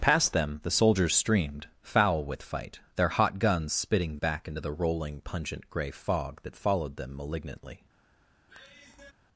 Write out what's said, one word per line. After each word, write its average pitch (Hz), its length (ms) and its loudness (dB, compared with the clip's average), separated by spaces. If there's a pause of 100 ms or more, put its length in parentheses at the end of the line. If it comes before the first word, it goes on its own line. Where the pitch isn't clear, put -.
Past 156 320 4
them 76 300 0
the 85 80 -2
soldiers 95 440 4
streamed, 76 520 0 (160)
foul 90 420 2
with 71 160 -6
fight, - 380 -8 (160)
their 87 140 4
hot - 280 2
guns 90 340 0
spitting 82 480 -2
back 76 320 -4
into 76 140 -6
the 78 100 -4
rolling, 80 480 -2
pungent - 500 -8
grey 73 220 -4
fog 69 520 -4
that 73 120 -12
followed 82 400 -2
them 67 220 -8
malignantly. 71 680 -8 (1500)